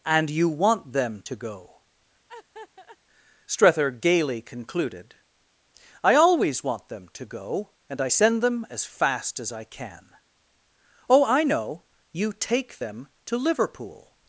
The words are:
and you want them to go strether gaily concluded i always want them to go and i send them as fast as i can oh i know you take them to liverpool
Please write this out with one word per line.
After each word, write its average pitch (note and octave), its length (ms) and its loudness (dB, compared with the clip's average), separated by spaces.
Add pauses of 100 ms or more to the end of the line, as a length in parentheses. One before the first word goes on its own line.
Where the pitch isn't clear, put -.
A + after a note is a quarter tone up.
and D#3+ 240 2
you E3 200 2
want D#3+ 440 0
them A#2 320 -2
to C3 100 -8
go G#2+ 460 -12 (1700)
strether D#3 440 2
gaily C#3 500 0
concluded A#2 760 -8 (840)
i G3+ 120 6
always D4 500 4
want A#2+ 240 -4
them F#2+ 220 -14
to - 160 -14
go A2+ 460 -8 (180)
and C3 100 -8
i C3 80 0
send A3+ 340 4
them A#3+ 280 -2
as - 160 -8
fast - 560 -2
as A2+ 100 -8
i A2+ 140 -10
can - 500 -14 (920)
oh C4+ 160 8
i C4 180 2
know D3 400 -2 (300)
you G3+ 200 -4
take - 460 -4
them A2+ 320 -10 (160)
to A#3+ 140 -4
liverpool G3+ 760 -4 (140)